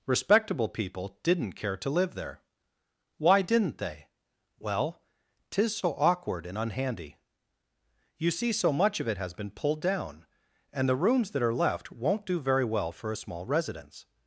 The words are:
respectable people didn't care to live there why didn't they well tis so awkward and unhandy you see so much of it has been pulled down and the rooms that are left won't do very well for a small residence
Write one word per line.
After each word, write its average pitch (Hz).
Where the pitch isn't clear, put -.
respectable 147
people 92
didn't 160
care 98
to 135
live 165
there 78
why 185
didn't 208
they 78
well 107
tis 220
so -
awkward 143
and 92
unhandy 110
you 165
see 233
so 170
much 190
of 123
it 104
has 90
been 101
pulled 151
down 110
and 131
the 131
rooms 226
that 131
are 117
left 123
won't 151
do 180
very 131
well 104
for 107
a 110
small 92
residence 107